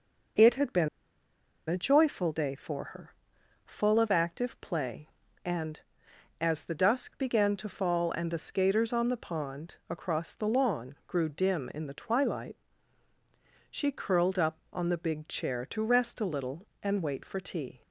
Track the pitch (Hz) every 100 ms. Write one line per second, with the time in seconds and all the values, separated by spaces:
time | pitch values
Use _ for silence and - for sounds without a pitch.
0 | _ _ _ - 226 262 277 185 156 _
1 | _ _ _ _ _ _ - 180 - 277
2 | 320 - 175 156 143 139 - 143 - -
3 | - _ _ _ _ _ - - 208 214
4 | 226 175 170 - 247 - - 165 131 117
5 | 151 _ _ _ 180 175 160 156 _ _
6 | - - _ _ 165 160 - 156 185 254
7 | - _ 262 220 202 202 202 - 180 175
8 | 170 - 170 165 - - 190 208 226 240
9 | 240 247 - 165 139 139 165 - _ 170
10 | - 160 165 - 214 247 262 139 123 -
11 | _ 175 160 143 190 175 127 151 151 139
12 | - 240 262 120 127 - _ _ _ _
13 | _ _ _ _ _ _ _ - 285 -
14 | - 180 175 185 160 - _ - 170 170
15 | 165 156 151 - 151 123 127 - 220 247
16 | 240 - 196 147 127 156 - _ 202 202
17 | 160 139 - 185 - 170 135 - _